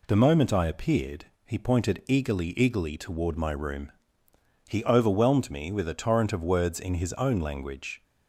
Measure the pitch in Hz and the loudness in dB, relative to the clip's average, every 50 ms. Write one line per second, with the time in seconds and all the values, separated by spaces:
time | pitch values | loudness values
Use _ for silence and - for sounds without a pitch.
0 | - - 104 101 120 147 165 160 131 - 107 92 85 80 78 - - 160 156 101 | 0 2 4 4 6 6 6 4 4 4 2 0 0 0 -2 -4 -2 0 0 0
1 | 67 67 71 78 - _ _ _ _ _ 117 101 - 120 127 123 101 110 90 - | -2 -4 -10 -14 -16 _ _ _ _ _ -8 -6 0 2 2 2 2 2 -2 -2
2 | - - 135 139 131 - 107 87 85 85 - - - 123 123 104 82 76 73 - | 0 0 0 0 2 0 -2 -2 -2 -4 0 0 0 2 2 -2 -4 -4 -6 -8
3 | - - 87 80 85 85 76 76 78 78 73 71 76 71 71 69 71 71 _ _ | -8 -8 -4 -2 -2 -2 -2 -2 -2 -2 -2 -2 -4 -6 -6 -6 -10 -12 _ _
4 | _ _ _ _ _ _ _ _ _ _ _ _ _ - - 104 113 - 120 123 | _ _ _ _ _ _ _ _ _ _ _ _ _ -4 -4 -2 2 4 4 6
5 | 113 110 95 101 113 127 143 139 123 - 76 71 73 85 104 104 87 80 80 - | 6 4 2 4 4 4 4 2 0 -2 -8 -8 -6 -4 -4 -4 -4 -4 -6 -4
6 | - 113 113 113 113 104 110 87 82 85 92 87 87 87 82 - - 92 90 82 | -2 0 2 2 2 0 -2 -4 0 0 2 2 2 0 -2 -4 -6 -4 -2 -2
7 | 92 85 - - 127 139 123 92 80 73 71 69 67 69 67 65 - - - - | -2 -4 -4 -2 -2 0 0 0 -2 -4 -6 -6 -8 -10 -10 -10 -12 -12 -12 -14
8 | _ _ _ _ _ | _ _ _ _ _